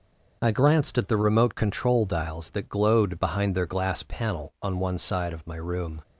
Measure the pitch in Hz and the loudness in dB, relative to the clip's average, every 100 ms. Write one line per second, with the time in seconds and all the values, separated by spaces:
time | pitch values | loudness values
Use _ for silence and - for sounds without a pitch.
0 | _ _ _ _ 117 110 143 156 143 - | _ _ _ _ -2 4 4 4 2 -2
1 | 107 107 107 110 120 - 107 - 123 123 | 0 2 4 4 2 2 -2 0 0 2
2 | 101 87 80 82 85 104 - 101 104 113 | 2 -2 -4 -8 -8 -8 -6 0 4 4
3 | 101 85 82 95 101 92 87 92 92 90 | 2 0 -2 0 0 0 0 0 -2 -2
4 | - - 113 85 73 _ 101 92 92 90 | -6 -4 -2 -4 -8 _ -4 -2 -2 0
5 | - 92 87 85 85 82 85 90 85 78 | -2 -2 -2 -6 -8 -8 -4 -4 -4 -8
6 | - | -12